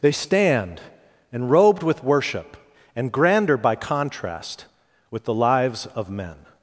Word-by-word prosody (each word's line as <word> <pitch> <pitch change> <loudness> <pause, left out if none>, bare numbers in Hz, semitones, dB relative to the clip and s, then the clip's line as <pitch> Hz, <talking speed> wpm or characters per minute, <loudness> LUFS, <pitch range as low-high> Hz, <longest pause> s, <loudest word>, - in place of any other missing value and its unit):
They 145 - +4
stand, 135 - 0 0.5
enrobed 160 - +4
with 160 -5 -2
worship, 140 +1 -2 0.4
and 120 +2 -5
grander 175 +4 +3
by 110 -2 +1
contrast 140 - -7 0.5
with 115 -1 -10
the 115 - -3
lives 120 0 +1
of 110 -4 -9
men. 95 -5 -10
130 Hz, 125 wpm, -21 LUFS, 110-150 Hz, 0.5 s, They